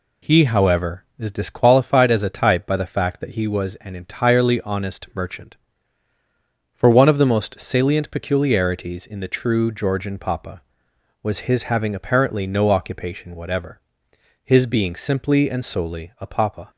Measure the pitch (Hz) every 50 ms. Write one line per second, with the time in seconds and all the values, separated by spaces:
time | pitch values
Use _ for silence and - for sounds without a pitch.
0 | _ _ _ _ _ - 151 165 156 120 113 104 98 92 90 85 87 85 87 -
1 | _ _ _ - 113 107 101 - 98 - _ - - 120 127 135 123 - - 131
2 | 127 120 117 107 104 95 - - - 113 92 87 - - 98 92 92 - _ 101
3 | 90 90 - _ - - 80 110 110 107 104 101 95 95 98 - - 98 92 87
4 | 87 - - - 120 120 123 123 123 120 120 117 - 104 101 101 98 95 - -
5 | - - _ 95 92 90 - - 80 76 - _ _ _ _ _ _ _ _ _
6 | _ _ _ _ _ _ _ _ _ _ _ _ _ _ _ _ - 120 113 123
7 | 135 151 147 143 143 131 117 107 - - - - - - - 127 131 139 151 156
8 | 147 - - - - - 143 139 143 139 120 95 92 90 90 - - 90 87 90
9 | - - 104 101 95 92 - - - 120 113 113 113 113 110 - 107 95 95 92
10 | 90 98 98 95 - 92 85 82 - 82 - 90 _ _ _ _ _ _ _ _
11 | _ _ _ _ - 107 101 - - - 127 120 - - 117 113 107 107 101 95
12 | - - 127 127 135 - - 104 98 95 95 101 104 104 98 92 - - - -
13 | - 90 87 - - 90 85 85 85 85 90 92 87 - - _ _ _ _ _
14 | _ _ _ _ _ _ _ _ _ - 131 127 127 117 127 113 98 90 87 -
15 | - - 143 131 - 143 143 143 143 - - 127 127 - - 101 85 82 85 82
16 | 82 87 _ _ 101 - - - 110 104 _ - - - _